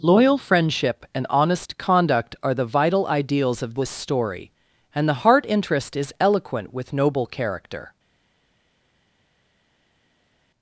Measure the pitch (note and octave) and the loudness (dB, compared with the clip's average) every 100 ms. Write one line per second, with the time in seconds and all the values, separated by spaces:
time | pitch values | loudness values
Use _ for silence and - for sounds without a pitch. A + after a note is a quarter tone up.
0 | D#3 G3+ C4 C#4 - F3+ D#3+ - B2+ - | 6 6 6 2 2 2 2 0 -2 -4
1 | - C3+ B2+ C#3 D3+ F3+ - - - F3+ | -8 -8 0 2 2 0 -6 -10 2 2
2 | E3+ A#2+ - - C#3 C3 A#2+ C#3+ D#3+ F#3+ | 4 0 -2 -6 -4 -2 -2 0 2 0
3 | F#3+ D3 C#3+ C#3+ C3 A#2+ A#2+ A#2+ C3 - | -2 -4 -2 -2 -2 -4 -6 -6 -6 -8
4 | - C3+ A2 F2+ - _ _ _ _ D3 | -4 -2 -2 -6 -14 _ _ _ _ -2
5 | D#3 C3 A3 C4+ - G#3 F#3 D3 - - | -2 2 4 4 2 -2 0 -4 -2 -8
6 | C#3+ - G3 G3+ - A#2+ F#2+ B2+ B2+ C#3 | -8 0 2 2 -2 -8 -8 -10 -6 0
7 | C#3+ C#3 A#2 - A2+ F2+ _ E2 - _ | 0 0 -6 -6 -6 -6 _ -14 -14 _
8 | _ _ _ _ _ _ _ _ _ _ | _ _ _ _ _ _ _ _ _ _
9 | _ _ _ _ _ _ _ _ _ _ | _ _ _ _ _ _ _ _ _ _
10 | _ _ _ _ _ _ | _ _ _ _ _ _